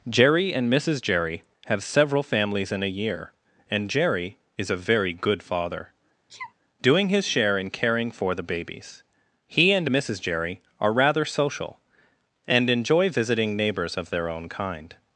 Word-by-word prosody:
"Jerry 150 - +5
and 130 -7 -1
Missus 145 +4 +1
Jerry 85 -7 -1 0.2
have 105 -2 -1
several 145 +1 +3
families 105 -7 -1
in 100 -1 -3
a 100 - 0
year, 105 +3 -5 0.4
and 105 -1 -2
Jerry 90 0 -1 0.2
is - - -4
a - - +2
very 95 0 +1
good 100 +4 -2
father, 85 0 -5 0.9
doing 180 +9 +4
his 200 -1 +2
share 100 -1 +2
in 95 0 -5
caring 115 +2 0
for 95 -5 -3
the 95 - -7
babies. 85 -1 -9 0.4
He 175 +6 +6
and 170 -9 +1
Missus 130 -7 -1
Jerry 85 +1 -4 0.2
are 105 0 +2
rather 150 +5 +4
social 145 -1 -3 0.7
and 125 0 +4
enjoy 155 +11 +3
visiting 115 - 0
neighbors 105 -6 -2
of 90 -2 -6
their 85 -1 -3
own 85 0 -8
kind. 90 -4 -8
105 Hz, 160 wpm, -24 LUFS, 95-140 Hz, 0.9 s, He